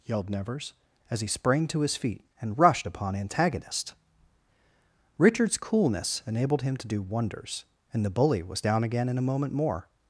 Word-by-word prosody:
yelled 105 -4 -3
Nevers, 120 +8 -6 0.4
as 115 -2 -3
he 110 - -4
sprang 135 +9 +2
to 155 0 -1
his 145 -1 +2
feet, 115 -8 -4 0.2
and 110 -3 -6
rushed 175 -1 +7
upon 100 -1 -5
antagonist. 100 0 -1 1.2
Richard's 220 +5 +6
coolness 220 -2 +1
enabled 130 +6 0
him 135 0 -1
to 120 - -11
do 105 -2 -2
wonders, 110 +2 -5 0.3
and 110 -2 -1
the 100 - 0
bully 115 - +3
was 95 +3 -6
down 110 +1 +2
again 120 +2 -1
in 125 0 -1
a - - 0
moment 135 +1 -1
more. 155 +3 -2
120 Hz, 170 wpm, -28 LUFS, 105-145 Hz, 1.2 s, rushed